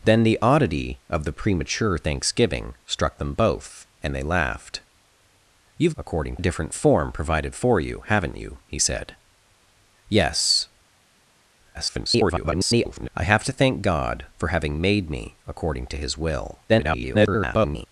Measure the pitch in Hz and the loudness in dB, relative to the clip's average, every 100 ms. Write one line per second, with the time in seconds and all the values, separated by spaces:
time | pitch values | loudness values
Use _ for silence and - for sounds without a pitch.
0 | - 113 113 110 113 151 117 73 62 64 | 6 6 6 4 4 4 2 -2 -6 -10
1 | - 87 76 - 113 90 69 - 113 82 | -4 -4 -4 -4 0 0 -2 -2 0 0
2 | 80 69 - - 117 64 53 - - - | -2 -2 -2 2 0 0 -8 -14 -10 -2
3 | 76 - 71 71 110 69 - - - _ | -2 -2 -6 0 0 0 -8 -20 -20 _
4 | 76 67 71 87 67 53 - - _ _ | -6 -4 -2 0 0 -4 -12 -16 _ _
5 | _ _ _ _ _ _ _ - 170 - | _ _ _ _ _ _ _ 0 0 0
6 | - 85 65 62 87 - 78 - 151 110 | -6 -4 -4 -2 -2 -2 -6 2 4 4
7 | 67 - 80 78 71 - 127 107 65 53 | 2 -4 -2 0 -2 -2 2 2 0 -8
8 | - 104 78 - 50 - _ - - - | 0 0 0 -8 -12 -14 _ -2 -2 -2
9 | - - _ _ _ _ _ _ _ _ | -8 -18 _ _ _ _ _ _ _ _
10 | - 104 78 - - - - _ _ _ | 0 2 2 0 0 0 -2 _ _ _
11 | _ _ _ _ _ _ _ - - - | _ _ _ _ _ _ _ -8 -6 -4
12 | - 117 98 78 80 78 - 117 - - | 0 2 2 0 -2 -2 2 2 0 -6
13 | - - 80 107 - - 131 117 98 80 | -10 -4 0 0 0 0 0 2 0 0
14 | 60 60 - - 82 82 78 73 92 104 | -2 -6 -12 -6 -2 -2 -2 0 2 0
15 | 82 67 53 _ - 78 85 64 62 71 | 0 -8 -8 _ -16 -6 -4 -4 -6 -8
16 | 71 82 80 69 50 - _ 110 - 60 | -6 -4 -4 -4 -8 -14 _ 2 4 -2
17 | 58 110 104 104 73 110 85 73 - | 0 4 4 4 2 2 2 0 -6